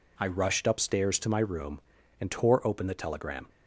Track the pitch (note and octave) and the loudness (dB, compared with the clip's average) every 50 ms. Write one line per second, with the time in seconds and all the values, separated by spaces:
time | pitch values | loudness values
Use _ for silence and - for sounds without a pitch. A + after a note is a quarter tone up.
0 | _ _ _ - G2+ F#2+ F2 F#2+ F#2+ G2 - - - A2+ A2 - - - - G2 | _ _ _ -4 -4 -2 0 0 0 2 0 2 2 2 2 2 0 0 0 0
1 | G2 G2 F#2 - - A2 A2 G#2+ A2 G2+ F2+ D#2+ D2 D2 D2 D2 _ _ - - | 2 2 0 0 0 0 2 2 2 0 -2 -6 -6 -6 -8 -10 _ _ -20 -20
2 | _ _ _ _ G2+ F#2+ - - - A#2 B2 B2+ - A2+ G#2 - F#2+ F#2+ F#2 - | _ _ _ _ -6 -6 -4 2 6 6 6 6 4 -2 -2 0 -4 -4 -4 -4
3 | - E2 D2+ D#2 - D2+ C#2+ C2 C2 - _ _ _ | -4 -6 -6 -6 -6 -8 -8 -8 -10 -14 _ _ _